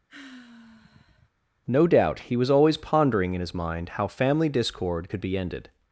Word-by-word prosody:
No 145 +8 +4
doubt - - +3
he 120 - -5
was 125 +3 +1
always 150 +2 +5
pondering 135 -13 +1
in 90 - -5
his 90 0 -8
mind 85 0 -7
how 100 - -1
family 145 +8 0
discord 90 - -3
could 105 -2 -8
be 95 +1 -4
ended. 90 -3 -8
110 Hz, 150 wpm, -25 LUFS, 90-140 Hz, -, always